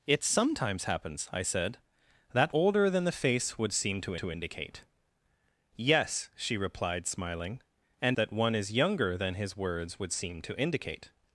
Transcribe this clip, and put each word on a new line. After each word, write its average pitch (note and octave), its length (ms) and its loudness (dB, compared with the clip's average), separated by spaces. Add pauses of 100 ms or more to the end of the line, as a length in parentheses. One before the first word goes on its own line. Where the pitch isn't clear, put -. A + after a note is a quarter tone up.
"It D3 160 4
sometimes G#3+ 600 2
happens," D#2+ 460 -4
I F#2 120 -2
said, F2+ 340 -2 (560)
"that C3 200 4
older G3 380 4
than F3+ 140 2
the F3 80 2
face - 460 0
would G#2+ 140 0
seem G2 300 0
to F#2 160 -4
to F2 140 -4
indicate." E2 540 -8 (920)
"Yes," C3+ 600 2
she - 200 -2
replied, F2+ 500 -2
smiling, F2 540 -4 (400)
"and B2+ 160 2
that A2 180 2
one A2+ 240 2
is G#2 160 -2
younger B2 460 2
than F#2+ 160 -2
his G2+ 240 -4
words E2+ 420 -4
would F#2 120 -4
seem E2+ 320 -6
to G#2+ 140 -6
indicate." C#3+ 540 -4 (220)